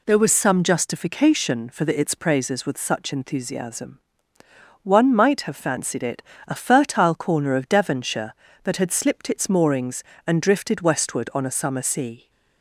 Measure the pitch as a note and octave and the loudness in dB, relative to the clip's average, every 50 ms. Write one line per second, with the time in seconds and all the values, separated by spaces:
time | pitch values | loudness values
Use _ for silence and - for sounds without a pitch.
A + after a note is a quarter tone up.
0 | _ - G#3+ G#3 A3 G#3 - - - G#3 F#3+ F#3 E3+ - F3+ E3 - - E3+ - | _ 2 4 4 4 4 2 4 4 4 4 4 4 2 2 0 0 -4 -6 -6
1 | - E3+ - - C#4 D#4 D4+ - - - C3 A#2 A2+ - - - D#3+ D3+ - C#3+ | -6 -8 0 4 4 4 4 4 0 -2 -2 -4 -4 -10 -6 -4 -2 -2 0 0
2 | D3 - - _ - F3 D3 C3+ B2 - C3+ B2 - D3 C3+ - - - E3+ - | -2 -2 -4 _ 0 0 0 0 0 -2 -6 -4 -4 -6 -6 -6 -2 -2 -2 -2
3 | - - D3 C3+ B2+ - - C3+ B2 B2 C3 B2 A#2+ A#2 A2+ - - B2 C3+ _ | -2 -8 -8 -8 -6 -6 -6 -6 -6 -8 -10 -10 -10 -10 -10 -12 -14 -14 -16 _
4 | _ _ _ _ _ _ _ _ - _ _ - - - _ _ _ F#3+ G3 G#3+ | _ _ _ _ _ _ _ _ -20 _ _ -20 -20 -20 _ _ _ 4 4 6
5 | B3 C4+ B3+ G#3 A3 C#4 C#4+ - - - C#3+ - - D3+ C3 A#2+ - - - B2 | 6 6 6 4 4 4 2 -2 -6 -10 -10 -6 -4 -4 -4 -4 -6 -8 -6 -6
6 | B2+ A#2+ - - _ - - - - - - - - - B3 C4+ D4 - - A3+ | -6 -6 -8 -8 _ -20 -20 -20 -10 -10 -10 -10 2 4 4 4 4 2 2 2
7 | F#3 E3+ D#3+ _ - - E3+ D3+ C#3+ C#3 C3 C3 C3 _ G3+ G3+ G#3 - D3 B2+ | 2 2 2 _ -2 -2 -2 0 0 0 0 -2 0 _ 2 2 2 0 -4 -4
8 | B2 - - A#2+ G#2+ A2 - _ _ _ _ _ _ G3 F3 - F#3 F3 - - | -4 -6 -6 -6 -8 -8 -12 _ _ _ _ _ _ -6 -2 -2 -2 -2 -2 -2
9 | - C#4 - _ - - A#3 - - - F#3+ F3 E3 D3+ C#3 C3 B2 B2+ B2 - | -2 -2 -2 _ -6 -8 -6 -6 -2 0 2 2 4 2 2 0 -2 -6 -8 -10
10 | - - - - _ - E3 E3 - F#3 G3+ - - - A3 - F3 E3+ D3+ - | -14 -16 -20 -10 _ 0 0 2 4 2 2 2 0 -4 -4 2 2 2 2 2
11 | - - - C3 A#2 - - C#3 C3 C3 - - - C#3+ C3 C3 B2 - - - | -2 -4 -4 -4 -4 -2 -4 -4 -4 -2 -4 -4 -4 -2 -4 -2 -4 -4 -4 -4
12 | C3 A#2 A2+ B2 _ _ _ _ _ _ _ _ | -6 -8 -10 -14 _ _ _ _ _ _ _ _